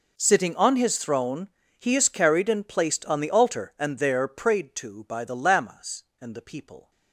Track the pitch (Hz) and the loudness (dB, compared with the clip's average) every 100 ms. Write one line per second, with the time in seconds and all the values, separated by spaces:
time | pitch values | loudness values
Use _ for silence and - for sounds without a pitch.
0 | _ _ - 202 180 165 220 262 240 - | _ _ 2 2 2 2 2 4 0 -2
1 | - 139 123 143 196 _ _ _ 240 269 | -2 0 0 -6 -10 _ _ _ -2 0
2 | - - 165 165 208 208 202 - 165 - | 0 4 4 4 2 -2 -2 -2 -2 -2
3 | - 151 151 196 247 123 98 - 147 131 | -2 -2 2 4 4 0 -10 -6 -6 0
4 | 139 127 135 - 226 208 143 - 117 101 | 0 2 -2 -2 0 0 -2 -12 -14 -16
5 | 107 113 117 123 156 190 104 - - - | -10 -10 -8 -2 2 2 0 -14 -14 -14
6 | _ _ 120 113 - 151 _ - _ _ | _ _ -14 -14 -14 -16 _ -20 _ _
7 | _ | _